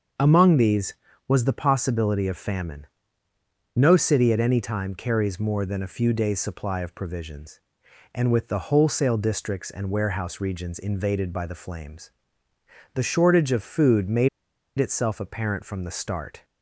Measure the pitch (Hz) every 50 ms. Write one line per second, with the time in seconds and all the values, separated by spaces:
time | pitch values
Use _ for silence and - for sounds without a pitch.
0 | _ _ _ - 139 151 156 175 185 185 165 135 117 107 104 104 98 - - _
1 | _ _ _ _ _ - 135 131 117 131 127 - - 143 135 127 - 139 120 113
2 | 110 104 104 98 98 95 90 - - - 98 95 87 82 71 73 73 _ _ _
3 | _ _ _ _ _ _ _ _ _ _ _ _ _ _ _ 120 135 156 185 175
4 | - - 156 127 123 117 110 107 117 120 127 120 - - 117 101 95 98 98 -
5 | - 123 117 110 107 101 90 87 107 107 104 101 101 92 101 95 95 92 - -
6 | 120 120 117 107 110 104 101 - - - 90 - - 101 95 92 90 85 _ -
7 | 98 82 87 87 82 78 76 73 76 78 - _ _ _ _ _ _ _ _ -
8 | _ _ - 123 123 123 117 117 - _ 107 95 - - 143 147 156 151 - -
9 | 147 127 117 110 101 110 107 - - - 101 92 - - - 92 98 95 98 104
10 | 107 104 90 92 90 85 - - 98 95 92 87 90 87 87 - - 101 104 95
11 | 98 104 101 95 98 90 87 92 87 82 87 - - - 87 82 76 73 76 78
12 | - _ _ _ _ _ _ _ _ _ _ _ _ _ - - - _ _ 135
13 | 123 - - 170 170 175 175 175 151 131 127 110 - - - - 156 131 117 104
14 | 95 92 110 120 123 135 _ _ _ _ _ _ _ _ _ 139 131 - - -
15 | 123 113 101 - 101 - - 110 110 107 101 - - - 104 95 90 87 - -
16 | - - 95 82 73 - - - _ _ _ _